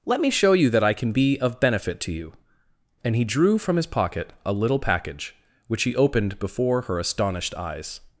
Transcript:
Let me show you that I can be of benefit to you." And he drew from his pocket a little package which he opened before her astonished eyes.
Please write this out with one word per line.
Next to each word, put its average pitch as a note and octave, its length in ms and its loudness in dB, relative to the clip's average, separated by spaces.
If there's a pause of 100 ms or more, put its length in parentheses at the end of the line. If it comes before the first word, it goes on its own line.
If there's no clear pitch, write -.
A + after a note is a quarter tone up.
Let B3 140 0
me C#4+ 100 2
show G3 240 4
you E3+ 160 4
that A2 140 4
I G#2+ 100 4
can A2+ 180 -2
be C3+ 280 2
of B2 200 -2
benefit G#2+ 420 0
to - 100 -6
you." D#2+ 220 -8 (680)
And A#2 120 0
he A#2+ 80 2
drew D#3 340 2
from F#3 180 -2
his E3 120 0
pocket - 460 -4 (120)
a G2+ 80 0
little A2+ 260 0
package - 560 -4 (360)
which A2+ 120 -2
he A#2+ 120 -2
opened B2 420 2
before B2 440 -2
her F#2 180 -4
astonished F#2 560 -4
eyes. D#2 460 -10 (180)